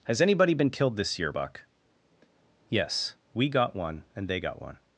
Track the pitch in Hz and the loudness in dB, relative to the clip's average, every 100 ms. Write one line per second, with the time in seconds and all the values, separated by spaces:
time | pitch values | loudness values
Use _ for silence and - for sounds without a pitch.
0 | - 117 180 185 180 151 143 - 135 104 | -2 2 4 6 4 4 2 4 0 2
1 | 98 - 78 69 69 - - _ _ _ | -4 -2 -2 -2 -6 -10 -20 _ _ _
2 | _ _ _ _ _ _ _ 107 80 - | _ _ _ _ _ _ _ -2 -2 -4
3 | - - _ 110 143 135 120 98 82 80 | -6 -12 _ -2 0 2 0 -2 -8 -8
4 | - - 95 92 82 - 69 - _ | -12 -10 -4 -4 -4 -8 -14 -16 _